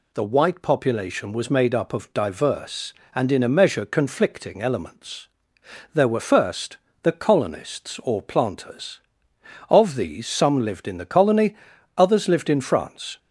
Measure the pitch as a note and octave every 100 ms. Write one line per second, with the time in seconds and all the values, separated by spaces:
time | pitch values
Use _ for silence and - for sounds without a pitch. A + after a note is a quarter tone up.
0 | _ - G#2 C3 E3+ F3 - C3+ C3 A2+
1 | F#2 - G#2 A2+ A#2 C3+ B2 A#2 G2 A2+
2 | - - G#2 F#2 C#3+ F2 - - - _
3 | _ B2+ C3 C#3 A#2+ D3+ F3+ - G#2 -
4 | C#3 - A3 - - F#2 A#2+ A2+ D#2+ _
5 | - - - _ _ _ - - - D#3
6 | B2+ A2+ - C4+ G2 - - - _ _
7 | E3 - - F#3+ F#2+ D2+ - - - -
8 | - G#2 - D#3+ A2+ D#2+ - - - -
9 | _ _ _ _ - - - F#3 A3 C3
10 | E2+ D2 A#2 - D3 C#3 A2 F#2 - F2+
11 | F2+ F3+ G3+ G#3+ G#3+ - - _ _ -
12 | F#3 G#3 F3+ E3+ - C#3+ - C3+ C#2+ -
13 | - - _